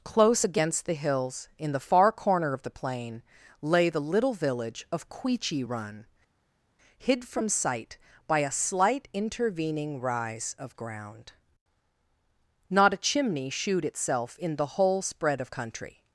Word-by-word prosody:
Close 225 +1 +5
against 160 -5 +1
the 175 - -1
hills, 135 -4 -3
in 150 -1 -5
the 135 - -1
far 185 +9 +6
corner 180 -9 +1
of 130 - -5
the - - -8
plain, 120 -4 -7 0.4
lay 170 +3 +4
the 160 -2 -2
little 215 - +1
village 125 - -4
of 170 -2 -5
Queechy 240 - -2
Run, 110 -3 -8 0.9
hid 250 +1 0
from 220 - -3
sight 125 - 0 0.3
by 155 -1 +4
a 140 -1 -1
slight 195 - +2
intervening 160 - -3
rise 115 -3 -3
of 130 - -13
ground; 110 -1 -12 1.4
not 195 +1 +7
a 200 - -2
chimney 190 - +1
shewed 175 +4 -1
itself 120 -4 -2
in 170 -3 -4
the 145 -3 -3
whole 190 0 +4
spread 150 -6 -1
of 130 +1 -8
country. 120 -6 -10
155 Hz, 145 wpm, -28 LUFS, 130-195 Hz, 1.4 s, not